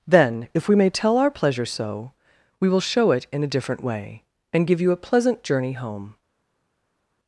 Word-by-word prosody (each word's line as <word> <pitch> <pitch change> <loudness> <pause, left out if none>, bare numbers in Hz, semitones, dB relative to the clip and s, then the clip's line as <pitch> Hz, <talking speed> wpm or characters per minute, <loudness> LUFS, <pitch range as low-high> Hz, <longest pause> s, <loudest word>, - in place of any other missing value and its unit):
"Then, 120 -10 +4
if 165 - -2
we 205 - +6
may 195 -2 +5
tell 220 +5 +1
our 280 +2 +3
pleasure 140 - -1
so, 110 0 -7 0.5
we 190 -1 +2
will 190 0 +3
show 230 +4 +2
it 125 - -1
in 145 +2 -3
a - - -1
different 130 -2 -4
way, 110 -2 -8 0.3
and 165 0 +1
give 180 -1 +2
you 180 0 +3
a 180 - 0
pleasant 245 +5 0
journey 130 -2 -2
home. 105 -5 -11
145 Hz, 190 wpm, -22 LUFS, 120-190 Hz, 0.5 s, we